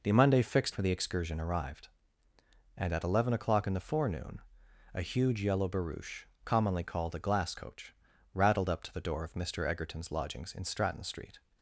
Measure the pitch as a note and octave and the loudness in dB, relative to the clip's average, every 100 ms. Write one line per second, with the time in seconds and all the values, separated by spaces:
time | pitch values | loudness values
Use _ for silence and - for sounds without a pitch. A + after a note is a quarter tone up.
0 | G2+ A2 C#3 C3 A#2+ C#3 - - F#2+ F#2 | 6 6 8 6 4 2 0 0 0 0
1 | - F2+ E2 E2 E2 F2 D2 - - _ | -2 -2 -2 -2 0 -2 -4 -10 -18 _
2 | _ _ _ _ _ - _ - F2+ E2 | _ _ _ _ _ -20 _ -4 -2 0
3 | F2 G#2 A#2+ A#2 - G#2+ F#2+ F#2+ - D#3 | 2 2 2 0 2 2 2 -2 -2 -2
4 | C#3 D#2 - - - - - - - - | 0 -2 -8 -14 -18 -20 -20 -20 -8 -6
5 | F2 B2 C3 A2+ G2+ F#2+ F#2+ F#2+ E2+ - | -2 2 2 2 2 2 0 -2 -4 -6
6 | - - - _ - A#2 G#2 F2+ E2+ F2 | -10 -14 -16 _ 0 2 2 0 -2 -2
7 | E2 E2 G2 G2+ E2 - - - - _ | -2 -2 0 0 0 -6 -12 -12 -18 _
8 | _ _ _ F#2+ G2+ G2+ F#2 E2 - F#2 | _ _ _ 4 4 6 0 -2 -4 -6
9 | E2+ D#2 D#2+ F2 F2 - D2+ E2 D#2+ D#2+ | -4 -4 -4 -4 -4 -2 -2 -2 -4 -6
10 | E2 D#2 C#2+ - F2 - F#2 - G2 - | -4 -4 -4 -6 -10 -8 -8 -2 -2 -2
11 | - - - - _ _ | -10 -10 -12 -18 _ _